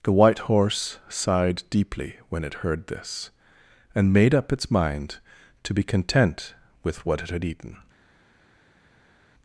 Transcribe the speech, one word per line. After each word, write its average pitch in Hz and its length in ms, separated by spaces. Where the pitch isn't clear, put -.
The 107 80
white 107 280
horse - 580
sighed 90 600
deeply - 460
when 82 140
it - 220
heard 82 220
this, - 420
and 98 180
made 104 220
up 139 180
its - 200
mind 73 480
to - 140
be 98 80
content 98 720
with - 240
what 80 160
it 82 80
had 87 160
eaten. - 380